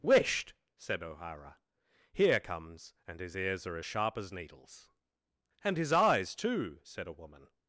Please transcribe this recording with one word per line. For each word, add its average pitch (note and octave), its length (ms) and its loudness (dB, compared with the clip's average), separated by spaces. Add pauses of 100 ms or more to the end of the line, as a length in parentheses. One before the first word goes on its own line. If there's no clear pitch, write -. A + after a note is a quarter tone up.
"Whisht!" - 520 4 (220)
said F2 280 -6
O'Hara. D#2 540 -12 (540)
"Here E3+ 280 4
comes, E2 540 -10 (120)
and E2+ 140 -12
his F2 180 -6
ears F#2+ 300 -2
are F2 120 -6
as D#2+ 80 -8
sharp A2 340 -2
as G2 140 -8
needles." D#2+ 600 -16 (720)
"And F#3+ 140 0
his D#3 140 0
eyes D#3+ 440 4
too," C3 480 -4
said - 260 -10
a E2+ 60 -10
woman. D2 340 -18 (220)